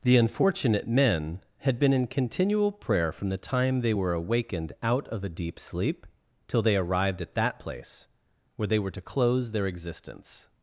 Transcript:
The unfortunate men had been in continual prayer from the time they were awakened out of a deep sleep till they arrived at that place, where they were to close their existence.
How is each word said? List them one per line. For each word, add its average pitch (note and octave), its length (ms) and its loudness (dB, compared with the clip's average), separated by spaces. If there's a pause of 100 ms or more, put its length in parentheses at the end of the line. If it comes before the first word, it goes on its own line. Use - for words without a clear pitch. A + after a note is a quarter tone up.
The B2 140 6
unfortunate A#2 680 2
men F#2 560 0 (140)
had C3 200 0
been C3+ 160 4
in B2+ 140 2
continual G3+ 640 0
prayer F2 400 0
from G2 180 -4
the F#2+ 80 -2
time C3 440 0
they A2+ 120 2
were F#2+ 220 0
awakened E2+ 580 -2 (100)
out A#2+ 280 0
of G2+ 160 -6
a G2 40 -4
deep E2 300 -6
sleep G2+ 480 -4 (400)
till A#2 160 0
they G#2 140 4
arrived F#2 440 0
at - 140 -8
that A2+ 240 -2
place, - 480 -12 (480)
where G#2+ 120 -2
they G#2+ 120 2
were G2 120 0
to F2+ 100 -10
close B2 500 0
their G2+ 160 0
existence. E2+ 840 -10 (140)